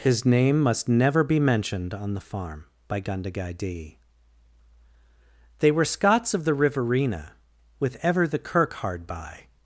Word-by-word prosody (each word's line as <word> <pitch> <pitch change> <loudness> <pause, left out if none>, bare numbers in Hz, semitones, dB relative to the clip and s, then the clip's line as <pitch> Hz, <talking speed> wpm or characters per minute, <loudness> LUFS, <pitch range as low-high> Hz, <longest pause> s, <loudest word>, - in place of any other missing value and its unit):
His 125 -3 +2
name 130 +4 +4
must 125 -5 +1
never 135 +7 +4
be 155 0 +1
mentioned 105 -9 0
on 100 0 -6
the - - -6
farm 85 -6 -10 0.2
by 100 - -4
Gundagai 95 -2 -7
d 85 -5 -9 1.6
They 150 - +6
were 160 +2 +3
Scots 225 +8 +2
of 195 -6 -1
the 155 -1 +1
Riverina 130 - 0 0.5
with 130 -2 -3
ever 175 +1 +2
the 150 -2 -3
kirk 170 -3 +1
hard 90 -4 -7
by. 80 -3 -12
120 Hz, 150 wpm, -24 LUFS, 95-150 Hz, 1.6 s, They